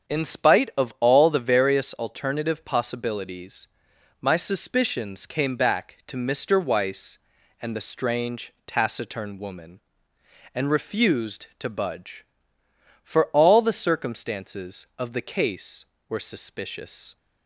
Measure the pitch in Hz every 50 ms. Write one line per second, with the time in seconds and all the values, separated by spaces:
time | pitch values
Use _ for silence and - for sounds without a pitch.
0 | _ _ 147 156 160 - - - - 151 170 226 269 - _ - 131 117 - _
1 | 120 120 127 139 151 165 151 135 120 123 123 127 131 139 139 139 131 - - -
2 | 117 107 _ - - 135 139 151 151 160 160 - _ - 143 120 117 - - 123
3 | 113 117 107 104 95 92 92 90 90 98 - - - _ _ _ _ _ _ _
4 | _ _ _ _ - 131 156 175 - - 202 180 - - - 254 247 - - 127
5 | 110 101 98 - - - - 156 143 131 131 120 131 120 104 90 - - - _
6 | _ - - 127 123 127 147 - - - 196 190 175 135 113 104 98 98 95 -
7 | - - - _ _ _ _ _ _ _ _ _ - 117 110 107 - - - -
8 | 135 120 117 120 120 120 120 117 - - _ _ _ - - 123 113 110 - -
9 | 120 _ - 120 107 104 98 92 101 98 92 87 82 85 87 - _ _ _ _
10 | _ _ _ _ _ _ _ - - - _ 123 139 143 151 151 - - - 208
11 | 240 208 151 120 113 107 - - - - _ _ - 123 104 101 101 90 82 85
12 | 90 - - - _ _ _ _ _ _ _ _ _ _ _ _ _ _ _ _
13 | _ - - 156 160 - - 147 156 175 202 233 226 226 208 - - 175 165 -
14 | - 123 113 - - - 107 98 92 - - 101 92 90 95 - - _ _ -
15 | 127 120 117 127 - - - 202 165 117 92 - - - - - - _ _ _
16 | _ _ 110 104 - - - - - - _ - 98 - - - - - - -
17 | - - - _ _ _ _ _ _